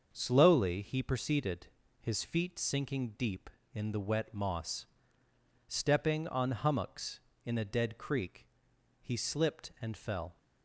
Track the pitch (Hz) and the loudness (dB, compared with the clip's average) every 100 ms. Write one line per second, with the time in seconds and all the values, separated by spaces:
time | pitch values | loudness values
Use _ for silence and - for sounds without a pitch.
0 | _ - - 127 175 156 95 90 101 131 | _ -10 2 8 10 8 4 0 -2 -4
1 | - 131 - 151 104 87 - _ _ _ | -2 -4 0 0 0 -6 -10 _ _ _
2 | - 107 - 170 180 - - 139 139 139 | -4 -4 -2 -2 -2 -6 -4 -2 -2 -4
3 | 120 104 120 92 - - _ 107 107 104 | -4 -2 -2 -2 -10 -20 _ -6 -4 -2
4 | 98 110 - 104 98 85 78 - - _ | 0 -2 -2 -4 -2 -2 -6 -10 -12 _
5 | _ _ _ _ _ _ _ - - 143 | _ _ _ _ _ _ _ -4 2 2
6 | 156 156 160 127 127 117 151 135 - - | 2 -2 -2 -2 0 2 2 0 -2 -8
7 | - - _ _ 117 117 104 120 117 107 | -12 -12 _ _ -4 -4 -2 -2 -2 -4
8 | - 139 90 - - _ _ _ _ _ | -4 -2 -4 -12 -20 _ _ _ _ _
9 | - 120 - 143 160 - - - 113 107 | -6 -4 -4 0 0 0 -18 -8 -8 -6
10 | - 95 85 - _ _ | -4 -4 -6 -12 _ _